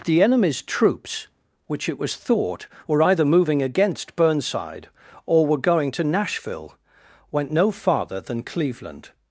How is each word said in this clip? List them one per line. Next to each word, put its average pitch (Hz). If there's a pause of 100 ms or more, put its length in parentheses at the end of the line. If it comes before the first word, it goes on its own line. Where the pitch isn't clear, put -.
The 165
enemy's 220
troops, - (400)
which -
it 151
was 143
thought 107 (220)
were 151
either 165
moving 151
against 139
Burnside 120 (400)
or 165
were 147
going 151
to 165
Nashville, 113 (560)
went 147
no 180
farther 98
than 120
Cleveland. 117 (220)